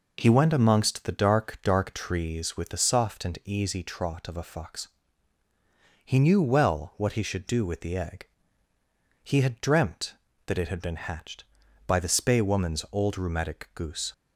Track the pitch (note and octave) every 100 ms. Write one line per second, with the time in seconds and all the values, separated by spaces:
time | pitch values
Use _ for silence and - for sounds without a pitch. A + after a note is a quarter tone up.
0 | _ - A2+ A#2+ D#3 A#2+ A2 G#2+ G2+ -
1 | - - G2+ A2 - - G2+ F#2+ F#2 -
2 | - F2+ E2 D#2+ D#2+ - - - - B2
3 | A2 - - F2+ - G2+ G2 F#2+ - -
4 | F2 E2 - E2+ E2 D#2+ D#2+ - - _
5 | _ _ _ _ _ _ _ _ _ _
6 | - B2+ D3 G3+ C3+ C#3 A#2+ D2+ D2+ -
7 | G#2 - G2+ F#2+ - A#2+ F#2+ E2 E2+ F#2
8 | D#2+ F#2 - _ _ _ _ _ _ _
9 | _ _ - C#3 C3 A2+ - D#3+ C#3 -
10 | - _ _ _ - F2+ E2+ F#2 F2 D#2+
11 | - E2 - - - _ _ _ - F2+
12 | F2+ - - B2 G2 G2+ F2 D#2 - G2+
13 | G#2 G2 F2+ E2 D#2+ - - - D#2+ -
14 | - _ _